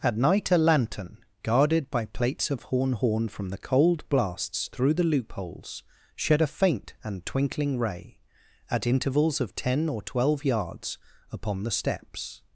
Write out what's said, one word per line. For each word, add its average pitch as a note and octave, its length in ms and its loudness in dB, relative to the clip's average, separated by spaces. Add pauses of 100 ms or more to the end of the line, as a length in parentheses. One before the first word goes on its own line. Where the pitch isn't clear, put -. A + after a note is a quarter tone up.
At A#2 140 0
night, E3 320 2
a F3+ 80 6
lantern, D3+ 640 2 (200)
guarded C#3+ 480 2
by A#2 140 -2
plates - 440 -2
of C3+ 140 -2
horn C3 300 0
horn A2+ 360 2
from G2 200 -6
the F#2+ 80 -4
cold D#3 520 2
blasts - 580 -2
through C#3 280 0
the F3 80 0
loopholes, A2+ 800 -4 (320)
shed D#3 260 2
a D3+ 60 2
faint - 560 0
and G2+ 200 -6
twinkling C#3 540 -2
ray, G2+ 420 -4 (520)
at B2 160 0
intervals C#3 520 2
of A#2 160 -2
ten C#3 340 0
or A#2 120 -4
twelve C#3 420 0
yards, G2+ 540 -2 (340)
upon G2+ 300 -4
the A2 100 -2
steps. - 680 -6 (140)